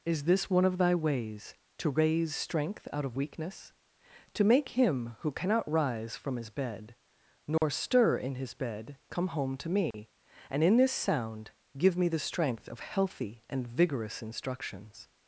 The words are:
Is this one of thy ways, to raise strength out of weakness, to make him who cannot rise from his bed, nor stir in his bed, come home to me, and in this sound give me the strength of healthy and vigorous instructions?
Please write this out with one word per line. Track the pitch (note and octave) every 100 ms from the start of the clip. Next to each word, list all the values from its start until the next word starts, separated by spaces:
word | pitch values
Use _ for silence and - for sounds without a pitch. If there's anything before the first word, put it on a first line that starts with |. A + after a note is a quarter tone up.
Is | - D#3+
this | D3 G3 -
one | F3+
of | F#3 F3+
thy | F3+
ways, | F3+ D#3 C3+ A2 G#2+ - - _ -
to | D3+
raise | C3+ D#3+ D#3+ D#3+
strength | C#3+ - D#3+ D3+ G#3 -
out | D3
of | C#3 B2
weakness, | D3 - D#3+ - - _ _ _ _ - _
to | -
make | G#3 B3+ D4 B3
him | A#3 C3 A#2 A2+
who | D#3
cannot | - F3 A3+ -
rise | D#3+ C#3+ A2+ A#2
from | - C#3+ B2
his | A2
bed, | C#3+ B2+ G#2 G#2+ - _ _ _ _ -
nor | D#3 D3+
stir | - - B3 G#3 B2
in | C3 B2+
his | C3
bed, | - B2 G#2+ A#2 C#3 _
come | - F3+
home | D3+ C3+ C3
to | E3
me, | G3 D#3 G#2+ G#2+ _ _ - -
and | D3
in | E3 A#3
this | C4
sound | - - D3 A2+ A2 A2 _ _ C#3
give | F#3 F3
me | F3
the | D#3
strength | - - D3 A2+ -
of | -
healthy | - - F#3+ - G#2 A#2 -
and | C3+ A#2+
vigorous | A#2+ E3+ C3+ G#2+ -
instructions? | A2+ - - B2 - F#2 G#2+ - - _